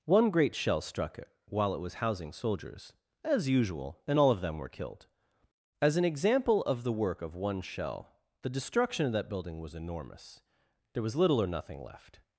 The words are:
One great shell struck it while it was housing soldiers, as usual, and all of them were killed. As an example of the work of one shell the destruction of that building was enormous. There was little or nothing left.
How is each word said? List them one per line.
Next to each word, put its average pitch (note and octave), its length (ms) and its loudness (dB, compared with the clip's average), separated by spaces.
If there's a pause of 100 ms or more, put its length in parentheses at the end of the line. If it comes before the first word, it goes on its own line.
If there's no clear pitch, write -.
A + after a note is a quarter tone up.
One G#3 260 6
great E3 240 4
shell D#2+ 260 0
struck - 380 -6
it - 100 -14 (160)
while G2+ 300 0
it D2 40 -6
was F2+ 160 -6
housing F2 380 -4
soldiers, - 600 -6 (300)
as A#3+ 240 2
usual, F#2+ 600 0
and C#3+ 120 2
all C#3+ 120 8
of G#2 100 2
them E2 160 -4
were C2+ 140 -8
killed. - 380 -10 (760)
As D3+ 160 4
an F3 80 4
example G#3 560 2
of A#2+ 220 -2
the B2 80 0
work G#2 280 0
of D#2+ 140 -8
one G2 260 -2
shell C#2 560 -8 (260)
the C3+ 80 -4
destruction E3 560 -2
of B2 60 0
that G#2 160 -2
building F2 320 -6
was D#2+ 140 -10
enormous. D#2+ 680 -10 (540)
There B2 80 -2
was A2 120 -4
little D3+ 280 4
or F#2+ 40 4
nothing D#2 380 -6
left. - 360 -18 (180)